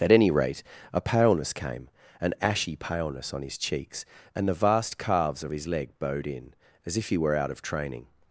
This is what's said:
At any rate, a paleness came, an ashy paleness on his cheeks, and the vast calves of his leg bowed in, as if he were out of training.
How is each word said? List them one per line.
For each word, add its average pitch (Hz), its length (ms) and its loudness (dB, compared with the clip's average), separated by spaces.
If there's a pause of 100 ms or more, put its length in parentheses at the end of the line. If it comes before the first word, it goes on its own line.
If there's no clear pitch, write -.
At 87 100 4
any 110 200 8
rate, 71 320 0 (280)
a - 80 -2
paleness 107 540 4
came, 65 360 -8 (300)
an 87 220 0
ashy 101 340 -2
paleness 76 580 -6
on 69 100 -6
his 69 140 -10
cheeks, - 460 -6 (320)
and 98 120 -2
the 95 60 2
vast 104 440 2
calves 78 460 0
of 73 100 -8
his 76 160 -8
leg 78 320 -4
bowed 71 280 -4
in, 62 260 -10 (320)
as 87 120 -4
if 110 120 -4
he 95 80 0
were 76 180 2
out 69 160 0
of 67 100 -10
training. 69 460 -6 (240)